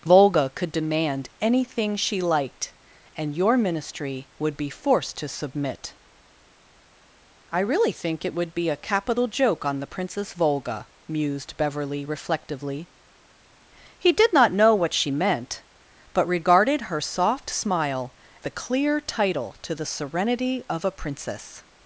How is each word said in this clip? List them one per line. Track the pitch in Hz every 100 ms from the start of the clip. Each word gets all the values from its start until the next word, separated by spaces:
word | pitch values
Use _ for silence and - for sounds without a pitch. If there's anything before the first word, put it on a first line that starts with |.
Volga | 156 185 202 170 135
could | - 170
demand | 165 156 156 160 139 131 _
anything | 220 247 247 - 214
she | 208 - 196
liked, | 175 156 135 - - _ - - -
and | - 151
your | 147 196
ministry | 247 208 165 - - 143 131 131 _
would | 151 147
be | 147
forced | - 285 214 135 -
to | 147
submit." | - 143 147 139 - - - _ _ _ _ _ _ _ _ _ _ _ _ _ _ _
"I | 175
really | 202 320 453
think | - 170 160
it | 180
would | 160 170
be | 175 165
a | 147
capital | - 202 - 233 240
joke | - 254 165
on | 143 139
the |
Princess | 139 - 185 - 202
Volga," | 170 160 143 131 110 - _ -
mused | 156 147 143 -
Beverly | - 151 147 143 143
reflectively. | 143 151 - 160 - 139 139 139 170 _ _ _ _ _ _ _ _ - - -
He | 349
did | 339 440
not | 330 226
know | 185 220
what | 214 170
she | - 147
meant, | 139 196 139 120 - _ _ _ - -
but | - 170
regarded | 175 165 180 214 285
her | 202 156
soft | - - 185 - -
smile | - 214 180 147 131 127 - - -
the | 143
clear | - - 262 285 294
title | - - 202 160 110 -
to | -
the | 156
serenity | 151 - 143 165 214 247 254 254 -
of | 165
a | 196
princess. | - 151 139 - 104 - - - _